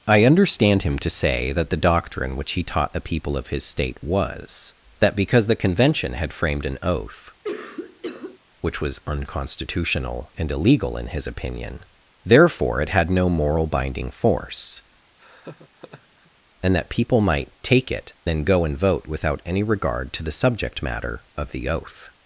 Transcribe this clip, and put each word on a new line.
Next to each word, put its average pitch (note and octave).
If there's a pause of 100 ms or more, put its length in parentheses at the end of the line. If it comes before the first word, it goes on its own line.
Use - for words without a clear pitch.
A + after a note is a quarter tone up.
"I G#2+
understand A#2+
him C#2+
to F2
say B1+
that D#2+
the F2+
doctrine D#2
which C#2
he F2
taught -
the D#2+
people D2+
of C2
his -
state -
was, - (260)
that G2+
because G#2
the A2
Convention G2
had D2
framed D2
an C2+
oath, D2 (1300)
which -
was C#2+
unconstitutional C2+
and D#2+
illegal D2
in A#1+
his D2
opinion, B1 (440)
therefore F#2
it D#2
had F2
no F2+
moral D#2+
binding C2+
force, - (1800)
and F#2
that -
people A#2
might D#2 (100)
take B2+
it - (120)
then D#2
go F2+
and D2
vote F2+
without D2+
any F#2+
regard C2
to D#2+
the D#2
subject -
matter, A#1 (100)
of D2
the B1
oath." - (140)